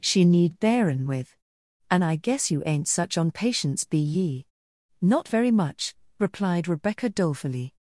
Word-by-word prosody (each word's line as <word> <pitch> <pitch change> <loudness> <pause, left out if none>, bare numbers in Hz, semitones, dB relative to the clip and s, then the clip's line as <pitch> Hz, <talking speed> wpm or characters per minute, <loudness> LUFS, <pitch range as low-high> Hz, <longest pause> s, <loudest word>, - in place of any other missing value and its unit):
She 185 -3 +5
need 175 0 +4
bearin' 210 - +2
with; 130 -2 -6 0.5
an' 180 0 +4
I 160 -2 +1
guess 245 - 0
you 150 -4 -1
ain't 155 +1 -1
such 175 -1 +1
on 165 -1 +1
patience, 205 - -1
be 160 - -1
ye?" 150 -3 -2 0.5
"Not 245 - +2
very 235 +2 +2
much," 190 -10 0 0.2
replied 185 -4 -1
Rebecca 205 - -2
dolefully. 140 -8 -3
175 Hz, 150 wpm, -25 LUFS, 150-205 Hz, 0.5 s, She